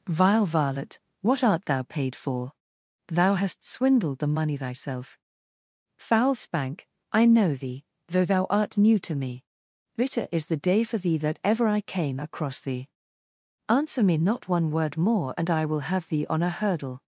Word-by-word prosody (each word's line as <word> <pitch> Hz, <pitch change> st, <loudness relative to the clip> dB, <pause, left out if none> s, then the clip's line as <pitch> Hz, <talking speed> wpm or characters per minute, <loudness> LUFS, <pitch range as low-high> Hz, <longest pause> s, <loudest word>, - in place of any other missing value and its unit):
Vile 190 Hz, +5 st, +4 dB
varlet, 145 Hz, -4 st, -2 dB, 0.2 s
what 255 Hz, +6 st, +2 dB
art 200 Hz, -6 st, +3 dB
thou 135 Hz, -3 st, 0 dB
paid 130 Hz, -1 st, -4 dB
for? 125 Hz, 0 st, -5 dB, 0.5 s
Thou 180 Hz, +3 st, +3 dB
hast 195 Hz, -1 st, -1 dB
swindled 245 Hz, -, +2 dB
the 150 Hz, -, 0 dB
money 150 Hz, -1 st, 0 dB
thyself, 130 Hz, 0 st, -6 dB, 0.8 s
foul 245 Hz, +4 st, +2 dB
Spank; 150 Hz, -7 st, -5 dB, 0.2 s
I 225 Hz, +2 st, +5 dB
know 225 Hz, -10 st, +6 dB
thee, 130 Hz, +1 st, -8 dB, 0.2 s
though 185 Hz, +1 st, +2 dB
thou 185 Hz, 0 st, +1 dB
art 210 Hz, +2 st, 0 dB
new 210 Hz, 0 st, +6 dB
to 160 Hz, -4 st, -4 dB
me. 130 Hz, -1 st, -6 dB, 0.5 s
Bitter 240 Hz, -1 st, -1 dB
is 165 Hz, -2 st, -2 dB
the 160 Hz, -4 st, -2 dB
day 195 Hz, +7 st, +3 dB
for 225 Hz, -1 st, -3 dB
thee 175 Hz, -4 st, 0 dB
that 155 Hz, 0 st, -3 dB
ever 225 Hz, +3 st, +2 dB
I 210 Hz, 0 st, +2 dB
came 150 Hz, -9 st, -4 dB
across 150 Hz, -3 st, -4 dB
thee. 130 Hz, -1 st, -6 dB, 0.8 s
Answer 260 Hz, -1 st, +2 dB
me 175 Hz, -4 st, +4 dB
not 205 Hz, +9 st, 0 dB
one 170 Hz, -4 st, +1 dB
word 155 Hz, -1 st, -1 dB
more 175 Hz, -, +1 dB
and 165 Hz, +1 st, -1 dB
I 155 Hz, -1 st, +2 dB
will 155 Hz, +1 st, -3 dB
have 185 Hz, -3 st, -2 dB
thee 150 Hz, -1 st, -1 dB
on 160 Hz, +1 st, 0 dB
a 175 Hz, -, +1 dB
hurdle.' 165 Hz, -9 st, -3 dB
165 Hz, 175 wpm, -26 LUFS, 145-210 Hz, 0.8 s, know